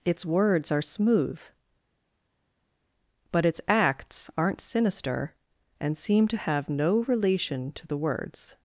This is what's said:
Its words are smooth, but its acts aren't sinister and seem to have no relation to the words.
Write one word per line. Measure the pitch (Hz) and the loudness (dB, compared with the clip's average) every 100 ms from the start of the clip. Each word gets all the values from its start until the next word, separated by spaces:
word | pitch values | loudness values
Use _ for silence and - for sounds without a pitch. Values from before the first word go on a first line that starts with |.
Its | 175 170 | -2 -4
words | 170 170 208 175 147 | 0 2 4 2 2
are | 147 | -2
smooth, | 147 - 208 220 131 - - _ _ _ _ _ _ _ _ _ _ _ _ _ _ _ _ _ _ | -2 0 4 4 2 -4 -16 _ _ _ _ _ _ _ _ _ _ _ _ _ _ _ _ _ _
but | 170 | 2
its | 165 - - | 2 0 0
acts | 220 160 135 - - - - | 2 2 0 -10 -12 -8 -2
aren't | 175 - | -2 -2
sinister | - 226 226 - 135 127 139 _ _ _ _ _ | -4 0 0 -2 -4 -4 -6 _ _ _ _ _
and | 147 156 | -4 -4
seem | - 208 220 | 2 4 4
to | 226 | 0
have | - 147 147 | -2 -2 -2
no | 143 156 214 | 0 2 2
relation | 233 240 196 190 - 135 127 | 2 2 2 0 -2 -4 -6
to | - - | -10 -8
the | 143 | -4
words. | 156 127 50 - - - _ | -2 -2 -6 -10 -16 -20 _